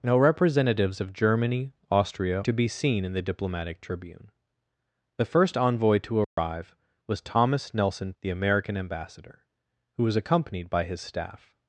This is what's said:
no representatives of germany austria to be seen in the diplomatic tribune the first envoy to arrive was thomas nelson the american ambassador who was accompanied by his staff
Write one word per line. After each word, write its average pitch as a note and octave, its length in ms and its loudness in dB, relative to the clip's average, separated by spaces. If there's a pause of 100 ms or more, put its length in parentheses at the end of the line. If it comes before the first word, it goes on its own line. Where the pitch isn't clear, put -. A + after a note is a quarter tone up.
no B2 140 4
representatives C3 800 4
of F#2+ 140 -6
germany A#2+ 580 0 (200)
austria F#2+ 500 0
to A#2+ 120 0
be A#2 160 0
seen A2+ 360 -2
in F#2 80 -6
the F#2 100 -2
diplomatic F2 580 -6
tribune F2+ 500 -12 (880)
the A#2 80 0
first F3 320 2
envoy A2+ 420 4
to A2 220 -2
arrive E2 560 -4 (300)
was G#2 140 -4
thomas B2+ 540 0
nelson G2 480 -2
the F#2+ 80 -4
american G2 460 0
ambassador E2+ 720 -12 (480)
who A#2+ 100 -2
was A2 120 2
accompanied G#2+ 540 0
by E2+ 160 0
his F2 140 -8
staff - 560 -10 (120)